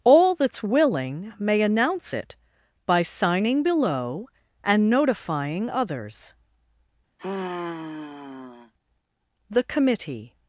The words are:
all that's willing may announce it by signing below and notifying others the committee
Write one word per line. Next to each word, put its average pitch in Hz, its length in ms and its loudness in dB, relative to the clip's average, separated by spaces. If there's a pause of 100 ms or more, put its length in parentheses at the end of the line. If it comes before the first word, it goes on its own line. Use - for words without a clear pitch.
all 339 300 8
that's 285 300 -2
willing 196 720 0
may 214 240 0
announce 226 540 0
it - 220 -8 (500)
by 175 160 4
signing 208 600 0
below 185 680 -2 (320)
and 214 260 4
notifying 214 800 0
others 147 640 -6 (3250)
the 226 140 0
committee 156 720 -2 (160)